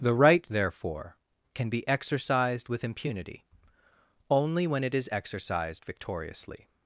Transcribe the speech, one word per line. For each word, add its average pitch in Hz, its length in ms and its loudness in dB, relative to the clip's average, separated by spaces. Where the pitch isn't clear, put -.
The 120 120 4
right, 156 340 8
therefore, 87 640 -2
can 117 160 -4
be 117 180 -4
exercised 131 800 0
with 120 140 -4
impunity, 101 640 -8
only 160 340 2
when 143 180 0
it 131 120 -2
is 131 160 0
exercised 90 720 -4
victoriously. - 800 -10